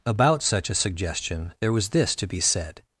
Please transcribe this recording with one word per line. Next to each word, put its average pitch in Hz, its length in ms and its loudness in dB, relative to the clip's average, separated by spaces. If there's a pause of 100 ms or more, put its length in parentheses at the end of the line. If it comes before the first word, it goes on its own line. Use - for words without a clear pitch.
About 127 380 4
such - 300 0
a 101 40 -4
suggestion 87 840 -4
there 110 120 2
was 110 180 0
this - 260 2
to - 100 -4
be 92 140 -6
said. 80 420 -2 (180)